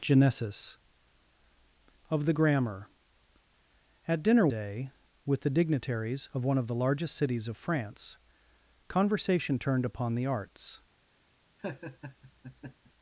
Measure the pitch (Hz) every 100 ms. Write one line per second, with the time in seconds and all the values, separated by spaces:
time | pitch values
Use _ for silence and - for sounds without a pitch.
0 | - 135 139 - 110 - - - _ _
1 | _ _ _ _ _ _ _ _ _ _
2 | _ 156 147 151 156 143 120 98 104 _
3 | _ _ _ _ _ _ _ _ _ _
4 | - 165 160 233 165 113 104 104 135 _
5 | _ _ - 135 147 139 165 143 - 113
6 | 110 135 - 135 127 135 117 120 127 143
7 | 165 - 143 120 110 110 - 156 104 -
8 | - - _ _ _ _ _ _ _ 180
9 | 202 202 - 180 - 131 - 131 120 -
10 | 120 117 131 120 95 - - - _ _
11 | _ _ _ _ _ _ 143 131 165 -
12 | 139 - 135 _ 127 - 139 _ 123 _